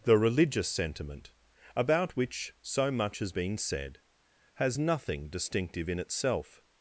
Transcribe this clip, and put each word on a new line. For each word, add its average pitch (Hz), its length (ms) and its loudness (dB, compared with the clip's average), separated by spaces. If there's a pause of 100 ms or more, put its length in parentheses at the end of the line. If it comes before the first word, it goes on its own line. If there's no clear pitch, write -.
The 113 140 8
religious 117 500 4
sentiment, 73 680 -6 (400)
about 156 420 0
which - 460 -4
so 139 280 0
much 110 280 0
has 95 140 -4
been 95 260 -2
said, 69 420 -6 (540)
has 131 240 0
nothing 135 520 -2
distinctive 90 600 -4
in 90 100 -2
itself. - 640 -4 (180)